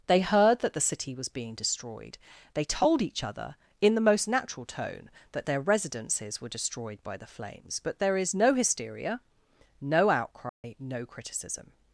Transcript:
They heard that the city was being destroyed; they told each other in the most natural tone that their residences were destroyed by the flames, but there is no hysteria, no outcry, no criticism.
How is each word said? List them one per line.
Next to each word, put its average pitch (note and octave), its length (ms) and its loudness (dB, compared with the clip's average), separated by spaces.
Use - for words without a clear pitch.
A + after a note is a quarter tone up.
They F#3 140 6
heard G#3 380 6
that - 140 -2
the D3+ 80 -2
city - 320 -2
was B2+ 160 -8
being A2+ 260 -10
destroyed; A2 600 -6
they D3+ 120 -2
told D4 360 4
each - 220 -4
other A2 320 -10
in G#3+ 140 6
the A3 60 2
most G#3+ 260 6
natural D3 380 -4
tone G2 440 -10
that - 140 -6
their C#3 160 0
residences B2+ 760 -2
were A#2+ 100 -12
destroyed A2 540 -8
by G2 140 -8
the A2+ 100 -14
flames, - 560 -12
but - 160 -6
there G3 180 2
is F#3 180 -2
no A#3 180 6
hysteria, C3+ 680 -2
no D#3+ 300 4
outcry, B2 680 -4
no C3 280 -8
criticism. - 680 -12